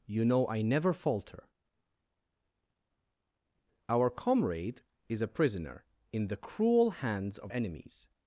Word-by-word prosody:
You 110 Hz, +2 st, -1 dB
know 125 Hz, +2 st, +4 dB
I 110 Hz, 0 st, -2 dB
never 150 Hz, +11 st, +3 dB
falter. 150 Hz, -, -4 dB, 2.4 s
Our 120 Hz, +2 st, +4 dB
comrade 125 Hz, -, 0 dB, 0.3 s
is 115 Hz, -1 st, -3 dB
a 115 Hz, -, +1 dB
prisoner 95 Hz, -, -1 dB, 0.3 s
in 110 Hz, -2 st, -2 dB
the 105 Hz, -, -5 dB
cruel 235 Hz, -, +3 dB
hands 105 Hz, -, -4 dB
of -, -, -13 dB
enemies. 110 Hz, -11 st, -6 dB
115 Hz, 115 wpm, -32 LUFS, 105-150 Hz, 2.4 s, know